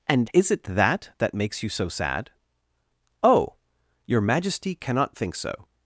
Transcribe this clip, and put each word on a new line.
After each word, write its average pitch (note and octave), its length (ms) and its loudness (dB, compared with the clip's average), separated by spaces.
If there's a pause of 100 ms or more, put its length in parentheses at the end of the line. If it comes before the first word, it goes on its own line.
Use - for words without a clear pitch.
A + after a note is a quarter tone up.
"And B2 260 2
is F#3 180 4
it - 120 -2
that G2+ 560 0
that - 140 0
makes G#2 300 -4
you A2 60 -4
so F#2 200 -4
sad?" D2+ 420 -6 (920)
"Oh! A#3+ 320 4 (500)
your A#2 160 2
majesty F3 540 -2
cannot C3 400 -2
think F2+ 200 -6
so?" - 320 -8 (180)